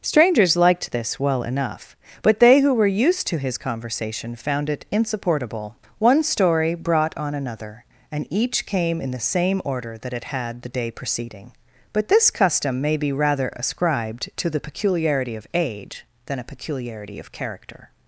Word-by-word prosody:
Strangers 300 - +6
liked 175 0 +4
this 120 -1 -3
well 135 -3 0
enough; 130 +2 -5 0.3
but 215 0 +4
they 250 +4 +9
who 280 -1 +4
were 220 -4 +4
used 255 - +2
to 170 - 0
his 130 -4 -3
conversation 115 -1 -5
found 145 +5 -3
it 150 - -4
insupportable. 150 - -2 0.2
One 255 +8 +5
story 170 - +2
brought 165 -2 0
on 145 -1 -4
another, 115 -5 -8 0.3
and 150 -1 -4
each 230 +8 0
came 170 -4 -1
in 135 - -4
the 125 - -6
same 180 - +1
order 125 -4 -5
that 125 +3 -8
it 120 -1 -6
had 120 -3 -5
the 125 - -10
day 125 -2 -3
preceding. 115 -1 -6 0.4
But 215 0 -1
this 455 +3 +7
custom 145 - +2
may 150 +3 +1
be 145 -2 -1
rather 140 -2 0
ascribed 120 -4 -2
to 170 - -1
the 150 -2 -3
peculiarity 150 - -1
of 110 - -11
age, 130 - -3 0.2
than 140 -2 -4
a 125 - -8
peculiarity 115 -10 -8
of - - -15
character. - - -9
145 Hz, 170 wpm, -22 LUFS, 120-180 Hz, 0.4 s, they